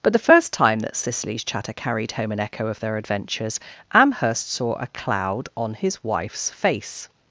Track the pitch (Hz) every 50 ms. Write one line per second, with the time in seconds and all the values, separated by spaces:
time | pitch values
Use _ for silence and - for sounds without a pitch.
0 | - 226 202 226 - - 320 339 330 - - - 135 110 110 110 110 - - -
1 | - 123 120 - - 98 107 117 - - - 104 - - 110 - - 131 117 110
2 | 110 117 - - 113 107 107 104 104 104 - - 113 110 107 - - 110 110 107
3 | 107 - 104 101 98 95 - - - 110 - - - - - - - _ - 214
4 | 262 285 247 - - 117 117 - - - - - 127 117 - - - - - -
5 | - - 110 98 95 95 98 120 - - _ 117 117 110 110 - 190 190 190 -
6 | - 110 107 85 87 98 - - - - - - - 196 147 98 - - - -
7 | - - _ _ _ _